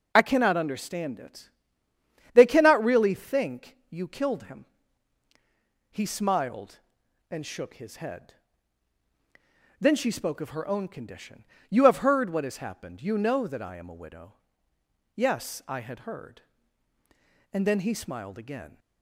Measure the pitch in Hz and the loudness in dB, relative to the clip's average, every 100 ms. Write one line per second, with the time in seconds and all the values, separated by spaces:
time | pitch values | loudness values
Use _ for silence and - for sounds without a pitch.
0 | _ 214 226 262 226 175 160 131 - 175 | _ 2 4 2 4 2 -2 -6 -8 -8
1 | 156 107 - - - _ _ _ _ _ | -8 -10 -16 -20 -20 _ _ _ _ _
2 | _ _ - 240 247 320 311 285 220 247 | _ _ 6 8 10 10 8 6 4 4
3 | 208 185 - 277 180 123 - _ _ 165 | 4 0 -4 -4 -4 -8 -16 _ _ -10
4 | 180 - 277 190 - 139 - _ _ _ | -10 -4 -4 -4 -10 -20 -20 _ _ _
5 | _ _ _ _ _ _ _ _ _ - | _ _ _ _ _ _ _ _ _ -6
6 | 208 - 202 185 131 104 98 - _ _ | -6 -2 0 0 -2 -8 -16 -20 _ _
7 | _ _ _ 165 143 - 131 - 117 - | _ _ _ -10 -10 -10 -12 -12 -18 -14
8 | 160 90 - _ _ _ _ _ _ _ | -12 -14 -18 _ _ _ _ _ _ _
9 | _ _ _ _ _ _ _ _ 254 302 | _ _ _ _ _ _ _ _ 2 2
10 | 240 - 175 147 151 147 - 202 190 - | -2 -2 -4 -6 -10 -10 -6 -6 -6 -12
11 | 107 95 - - _ - _ 208 269 - | -14 -16 -18 -20 _ -20 _ 6 6 6
12 | 262 277 220 165 135 - 117 92 90 87 | 2 2 0 -4 -6 -8 -12 -12 -16 -10
13 | 160 214 214 269 202 127 95 87 87 85 | -4 -2 0 -2 -4 -8 -10 -12 -14 -14
14 | 82 82 85 _ _ _ _ _ _ _ | -16 -16 -20 _ _ _ _ _ _ _
15 | _ - 254 190 - - - 135 113 120 | _ -4 -2 -2 -8 -14 -10 -10 -10 -14
16 | - 220 - - _ _ _ _ _ _ | -12 -14 -16 -20 _ _ _ _ _ _
17 | _ _ _ _ _ 196 196 208 190 220 | _ _ _ _ _ -2 0 0 0 -4
18 | - 123 98 101 117 139 78 - _ _ | -6 -10 -10 -14 -14 -14 -14 -20 _ _